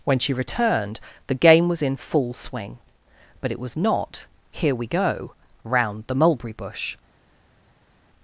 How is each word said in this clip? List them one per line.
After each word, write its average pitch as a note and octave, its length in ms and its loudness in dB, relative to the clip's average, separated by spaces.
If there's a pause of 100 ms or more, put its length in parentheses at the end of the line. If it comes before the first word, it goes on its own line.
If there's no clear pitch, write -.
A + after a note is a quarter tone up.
When C3+ 160 2
she - 140 0
returned B2+ 640 -2 (280)
the C3 80 0
game E3 320 8
was E3+ 160 0
in C3+ 120 0
full B2+ 380 -2
swing, A#2 460 -8 (600)
but B2 120 -4
it - 80 -6
was B2+ 180 -4
not E3+ 480 -2 (240)
"Here D3 240 0
we A#2 140 -4
go D3 460 -2 (300)
round A2+ 440 0
the B2+ 80 -2
mulberry C#3 380 2
bush." - 420 -8 (1300)